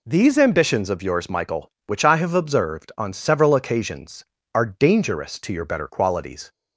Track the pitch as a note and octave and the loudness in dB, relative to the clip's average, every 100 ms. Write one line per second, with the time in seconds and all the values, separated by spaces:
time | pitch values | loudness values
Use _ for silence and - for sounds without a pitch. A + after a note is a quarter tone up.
0 | - D#3+ C4 C#4 C4+ F3 D#3 A2+ F#2+ F#2 | 0 2 4 4 4 4 2 0 -2 -4
1 | F#2+ F2 E2+ F2+ E2 D#2+ - _ - G#2 | -2 -2 -2 -6 -4 -6 -8 _ -8 2
2 | D3+ D#3+ F3 F3+ D#3 C3+ E2 D#2+ - - | 2 2 0 -2 0 -2 -2 -6 -12 -8
3 | G#2 F#2+ - D3+ D3+ C#3 - A#2 G2+ D2+ | -8 -4 -2 4 4 4 2 -4 -4 -10
4 | C2+ - _ _ _ A#2 A2+ F#2+ D3 A3 | -14 -20 _ _ _ -2 -2 2 4 4
5 | F3 D#2+ C#2+ - - F2 D#2+ D#2+ D2 - | 0 -6 -8 -12 -8 -8 -6 -8 -6 -2
6 | F#2 F2 C#2+ C2 - _ _ | 0 0 -8 -16 -20 _ _